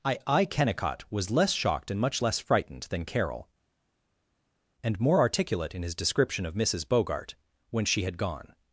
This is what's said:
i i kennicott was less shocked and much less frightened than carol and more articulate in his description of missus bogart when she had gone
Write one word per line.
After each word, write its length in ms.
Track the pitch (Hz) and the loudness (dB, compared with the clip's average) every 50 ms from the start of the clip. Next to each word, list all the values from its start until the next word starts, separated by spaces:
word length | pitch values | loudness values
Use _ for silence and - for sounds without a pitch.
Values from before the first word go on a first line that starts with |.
| - | 0
i 140 | 139 127 - - | -2 -2 -2 0
i 200 | 139 139 165 196 | 2 2 2 2
kennicott 580 | 196 - - 143 120 101 - - 76 65 - - - | 2 2 2 2 2 2 0 -2 -2 -2 -4 -10 -4
was 180 | 104 104 92 92 | -4 -4 -2 2
less 220 | 110 151 196 190 | 2 2 4 2
shocked 400 | - - - 101 78 65 - - | 2 0 2 0 0 0 -2 -4
and 80 | 101 101 | -2 0
much 240 | 117 139 - - | 0 0 0 0
less 180 | 120 113 104 - | 0 0 0 -2
frightened 480 | - - 135 104 - - 69 64 - | 0 2 2 2 2 -2 -12 -14 -8
than 180 | - - 85 85 | -6 -4 -4 -4
carol 440 | - - 123 98 73 60 58 - _ _ _ _ _ _ _ _ _ _ _ _ _ _ _ _ _ _ _ _ _ _ _ _ _ _ _ - | -2 -2 -2 -2 0 -4 -8 -10 _ _ _ _ _ _ _ _ _ _ _ _ _ _ _ _ _ _ _ _ _ _ _ _ _ _ _ -4
and 160 | 117 104 92 | -4 -2 2
more 180 | 117 139 175 180 | 2 4 6 6
articulate 560 | 127 117 - - 185 - - 87 80 76 - | 4 4 2 0 0 0 0 -2 -2 -4 -4
in 80 | 90 | -6
his 100 | 87 85 | -6 -6
description 520 | 82 - - - - - 131 - - - 92 | -6 -4 -4 0 4 2 2 2 2 -6 -6
of 100 | 82 80 | -4 -2
missus 300 | 104 110 - - 87 - | -2 -2 0 -2 -4 -2
bogart 500 | _ 123 120 101 - 80 - - - - _ _ _ _ _ _ _ | _ 2 2 2 0 -4 -6 -6 -12 -20 _ _ _ _ _ _ _
when 140 | - 113 107 | -2 -2 0
she 180 | - - 107 | 0 0 0
had 140 | 90 92 90 | -2 -4 -2
gone 380 | 87 104 90 78 65 - - - _ _ _ | -2 -4 -4 -4 -6 -12 -20 -20 _ _ _